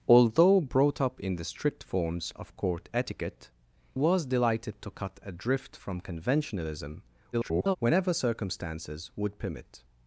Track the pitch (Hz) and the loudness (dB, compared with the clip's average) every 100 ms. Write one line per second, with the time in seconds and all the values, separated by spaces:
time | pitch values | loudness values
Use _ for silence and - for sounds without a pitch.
0 | - 123 117 110 180 196 139 131 147 - | 8 8 8 6 6 6 2 2 2 2
1 | 131 - 98 87 85 - 147 - - 98 | -4 -2 -4 -4 -6 -2 -4 -4 -4 -2
2 | 82 85 - - - - 95 85 - 120 | 0 -2 -6 -10 -14 -4 -2 -2 -4 -4
3 | 127 101 85 - - _ _ _ _ 131 | -4 -6 -8 -8 -20 _ _ _ _ -2
4 | 156 185 135 127 120 113 - - 104 - | 2 0 0 2 2 0 -4 -10 -12 -6
5 | 98 - 101 90 117 131 - - - 90 | -8 -8 -12 -6 -2 -2 -4 -14 -8 -6
6 | - 82 87 147 147 95 80 78 73 82 | -6 -6 0 0 0 -4 -4 -6 -8 -10
7 | - _ _ 120 - 170 196 190 117 175 | -16 _ _ -4 0 0 0 0 2 2
8 | 180 165 123 113 98 - 82 80 - 76 | 0 0 -2 -2 -4 -4 -6 -6 -8 -10
9 | - - 104 - 98 76 - - _ _ | -10 -4 -4 -2 -6 -6 -12 -20 _ _